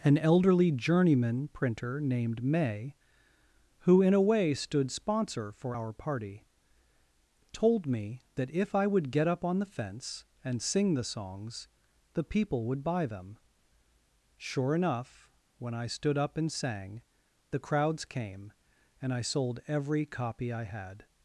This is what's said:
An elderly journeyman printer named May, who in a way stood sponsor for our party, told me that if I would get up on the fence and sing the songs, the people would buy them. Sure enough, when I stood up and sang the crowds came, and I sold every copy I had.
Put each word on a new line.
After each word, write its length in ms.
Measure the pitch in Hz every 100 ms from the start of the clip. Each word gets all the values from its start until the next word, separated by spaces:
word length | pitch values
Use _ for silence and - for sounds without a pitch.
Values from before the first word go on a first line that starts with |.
An 140 | 147 147
elderly 540 | 156 175 185 180 180
journeyman 760 | 131 151 175 180 135 117 123 143
printer 520 | - 131 110 120 139
named 420 | 143 123 117 113
May, 520 | 127 160 135 104 131 - _ _ _ _ _ _ _ _
who 200 | - 185
in 140 | 190
a 60 | 196
way 340 | 196 220 170
stood 340 | 135 - 147 139
sponsor 640 | - - 214 220 - 104
for 260 | 101 127
our 220 | 117 113
party, 500 | 110 156 135 104 101 _ _ _ _ _ _ _ _ _ _ _
told 320 | - 220 233 147
me 340 | 117 104 123 _ -
that 180 | 131
if 220 | 165 202 202
I 100 | 202
would 240 | 196 139
get 160 | 147 160
up 160 | 175
on 180 | 175 185
the 120 | 202
fence 540 | - 104 107 - - _ _
and 180 | 131 120
sing 340 | - 196 202 143
the 80 |
songs, 680 | 110 117 95 95 110 - - _ _ _ _
the 120 | -
people 420 | 160 208 208 127 113
would 180 | 135
buy 220 | 147 180 143
them. 320 | 101 92 107 _ _ _ _ _ _ _ _ _ _
Sure 380 | - 139 131
enough, 560 | 160 180 120 127 - _ _ _ _
when 140 | 120
I 120 | 117 120
stood 320 | - 147 143
up 180 | 143 160
and 160 | 160
sang 480 | - 135 101 95 107 _ _ _ _ _
the 80 | 135
crowds 440 | - 147 156 160
came, 480 | - 135 107 98 101 _ _ _ _ _
and 140 | 131
I 80 | 123
sold 380 | 117 151 127 120 -
every 380 | 151 143 151
copy 480 | 151 - 120 - 123
I 120 | 113
had. 420 | 110 107 95 104 - _